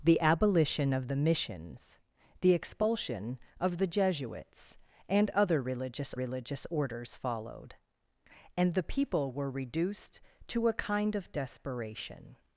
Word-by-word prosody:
The 165 +1 +7
abolition 160 -4 +4
of 130 -1 -1
the 140 - -2
missions, 135 - -1 0.4
the 185 0 +8
expulsion 130 - 0 0.2
of 180 -1 +1
the 195 +2 +2
Jesuits, 175 - -2 0.3
and 205 +2 +4
other 180 -7 +4
religious 130 +2 -4
religious 130 +2 -4
Orders 130 -7 -3
followed, 115 -3 -6 0.8
and 180 -1 +3
the 185 - +3
people 155 - -1
were 140 0 -3
reduced 160 +9 -3 0.3
to 235 -1 +2
a - - +3
kind 210 0 0
of 200 -3 -5
desperation. 125 -5 -6
150 Hz, 125 wpm, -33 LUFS, 130-185 Hz, 0.8 s, the